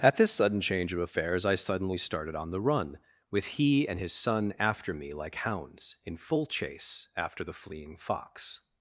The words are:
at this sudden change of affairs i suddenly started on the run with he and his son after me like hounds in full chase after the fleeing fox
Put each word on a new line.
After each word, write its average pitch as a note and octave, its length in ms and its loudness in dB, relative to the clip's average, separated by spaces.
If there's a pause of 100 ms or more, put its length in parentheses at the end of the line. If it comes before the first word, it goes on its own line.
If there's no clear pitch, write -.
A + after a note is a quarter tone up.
at C3 140 8
this A3 140 6
sudden G#2 320 4
change F2+ 320 0
of F2 80 0
affairs F2 440 0
i G2 120 4
suddenly F#2 400 0
started D#2+ 400 -4
on D#2 140 -4
the F#2+ 100 -2
run G#2+ 380 0 (340)
with G2+ 140 0 (120)
he C#3+ 300 4
and F#2+ 100 -4
his F2+ 160 -2
son G#2+ 460 2
after G#2 340 0
me C#2+ 180 -8
like D2+ 220 -6
hounds - 640 -6 (100)
in E2 120 -8
full D#3 280 0
chase - 640 -6 (100)
after F2 260 -4
the - 100 -6
fleeing D#2 440 -12
fox - 640 -6 (200)